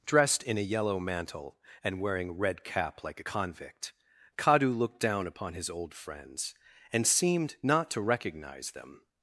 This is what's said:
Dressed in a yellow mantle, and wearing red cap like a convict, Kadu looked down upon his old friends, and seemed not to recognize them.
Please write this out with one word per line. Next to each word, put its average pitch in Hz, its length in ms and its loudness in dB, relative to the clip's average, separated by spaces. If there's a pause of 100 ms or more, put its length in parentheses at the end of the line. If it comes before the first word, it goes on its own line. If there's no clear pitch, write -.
Dressed 147 380 6
in 113 140 0
a 104 40 0
yellow 101 380 0
mantle, 85 580 -6 (260)
and 95 180 -2
wearing 90 360 -2
red 95 260 0
cap - 400 -2
like 78 160 -10
a 80 40 -14
convict, - 720 -6 (440)
Kadu 139 400 6
looked 117 240 -2
down 101 260 0
upon 87 280 -8
his 87 140 -8
old 85 240 -8
friends, 69 640 -10 (380)
and 117 140 2
seemed 175 560 2
not 151 280 4
to 113 100 -2
recognize 78 680 -2
them. 67 320 -16 (200)